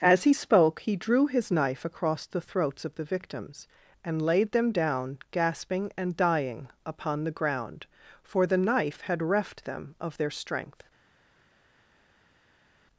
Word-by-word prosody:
As 180 0 +7
he 290 -1 +8
spoke 175 - +5
he 215 - -1
drew 235 +9 +3
his 250 -7 -1
knife 140 -4 +1
across 160 -2 -2
the 180 - -4
throats 160 -5 -2
of 160 - -6
the 160 - -5
victims, 155 -3 -7 0.4
and 160 -2 -2
laid 190 +7 +3
them 235 0 +3
down 140 - -1
gasping 185 +3 -1
and 180 -2 -3
dying 145 -8 0 0.2
upon 155 -1 -4
the 160 - -2
ground, 140 -8 -3 0.4
for 185 -1 +2
the 185 -1 +3
knife 185 - +1
had 175 -2 -2
reft 200 +5 -1
them 145 - -9
of 165 -2 -6
their 150 -1 -1
strength. - - -7
165 Hz, 150 wpm, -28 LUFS, 150-190 Hz, 0.4 s, he